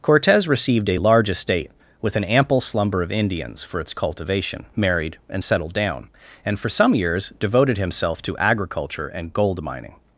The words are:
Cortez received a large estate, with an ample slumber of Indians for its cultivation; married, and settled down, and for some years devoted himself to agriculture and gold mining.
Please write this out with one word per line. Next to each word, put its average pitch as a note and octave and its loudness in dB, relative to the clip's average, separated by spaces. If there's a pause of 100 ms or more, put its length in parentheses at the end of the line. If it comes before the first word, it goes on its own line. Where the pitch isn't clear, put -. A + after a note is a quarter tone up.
Cortez F3+ 4
received A#2 2
a F#2 0
large G#2+ 4
estate, F2+ -2 (300)
with E2+ -2
an G2+ 0
ample B2+ 2
slumber G2+ 0
of F2 -4
Indians F#2+ -2
for E2+ -6
its - -6
cultivation; F2+ -4
married, F2 0 (120)
and F#2+ -4
settled F2 0
down, F#2 -4 (360)
and G#2 -2
for - -4
some A3 4
years F2+ 0
devoted A#2 2
himself F2 -2
to - -6
agriculture F2+ -2
and E2+ -10
gold G2 0
mining. C2 -10 (240)